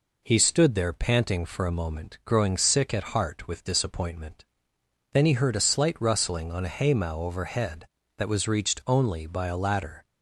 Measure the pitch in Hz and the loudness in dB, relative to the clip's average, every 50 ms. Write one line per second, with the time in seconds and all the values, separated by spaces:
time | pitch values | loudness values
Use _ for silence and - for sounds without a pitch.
0 | _ _ _ _ _ - 117 107 - - - - 170 147 110 98 87 87 82 _ | _ _ _ _ _ 2 4 4 4 4 6 6 4 4 4 0 -2 -2 -2 _
1 | - - 123 120 117 - 101 87 85 - - - 92 87 85 85 82 80 78 76 | 0 2 2 2 2 0 -2 -2 -4 -6 -4 -2 -2 -2 0 -2 -2 -4 -6 -8
2 | - - - _ _ - 117 110 104 95 92 - - - - 143 135 - - 101 | -10 -14 -18 _ _ 2 2 4 4 2 2 2 2 2 2 2 0 0 -4 -6
3 | - - - 113 95 82 - - - - 85 - _ - 90 - - - - - | -4 -2 -2 -2 -2 -2 -6 -12 -10 -10 -10 -8 _ -4 -4 -4 -4 -4 -4 -6
4 | 90 85 85 85 80 78 - _ - _ _ _ _ _ _ _ _ _ _ _ | -6 -6 -6 -8 -12 -12 -14 _ -20 _ _ _ _ _ _ _ _ _ _ _
5 | _ _ - 139 147 160 143 120 139 131 110 101 - - - - 143 165 170 - | _ _ 2 4 4 6 4 4 2 0 0 0 0 0 2 2 0 0 0 0
6 | 117 113 110 - - - 87 82 80 85 85 87 92 95 - - 135 147 143 110 | 0 0 2 2 0 -2 -4 -6 -6 -6 -4 -4 -4 -6 -4 0 2 2 4 2
7 | 90 82 80 80 85 87 90 92 87 - - 123 117 90 82 82 - _ _ _ | 0 -2 -4 -4 -6 -4 -4 -6 -6 -4 -4 -4 -4 -4 -6 -12 -18 _ _ _
8 | _ _ _ - 101 101 107 101 - - 110 107 101 - - - - - 127 135 | _ _ _ -8 -4 -2 -2 -2 0 0 0 0 0 -2 -4 -4 0 2 2 4
9 | 131 113 87 80 80 80 87 92 90 87 90 90 95 98 101 98 - - - - | 4 2 0 -4 -6 -6 -4 -4 -2 -2 -2 -2 0 0 0 0 -2 -6 -14 -18
10 | _ _ _ _ | _ _ _ _